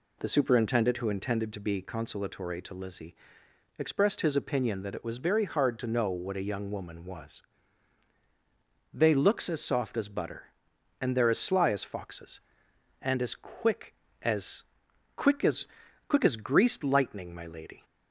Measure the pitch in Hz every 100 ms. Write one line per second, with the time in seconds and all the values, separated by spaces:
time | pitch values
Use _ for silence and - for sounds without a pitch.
0 | _ _ 139 143 135 123 110 123 113 123
1 | 117 101 - 113 110 104 104 98 - -
2 | 113 101 98 - 90 87 - 92 95 90
3 | 82 _ - - _ _ _ - 143 -
4 | 202 - 160 139 139 139 123 98 98 98
5 | 117 120 160 214 196 156 131 117 113 117
6 | 104 90 92 98 101 101 101 101 87 82
7 | 90 87 73 - _ _ _ _ _ _
8 | _ _ _ _ _ _ _ _ _ 127
9 | 160 139 160 226 - 165 - 123 117 117
10 | 104 98 82 80 - _ _ _ _ _
11 | 131 127 117 113 - 185 156 101 - 110
12 | - - - - _ _ _ _ _ _
13 | 139 131 123 - - - 226 - - _
14 | _ _ 117 107 - - - _ _ _
15 | _ - 277 285 233 - - - - _
16 | _ 285 247 113 107 147 240 - 143 139
17 | 135 101 90 87 85 82 80 - _ _
18 | _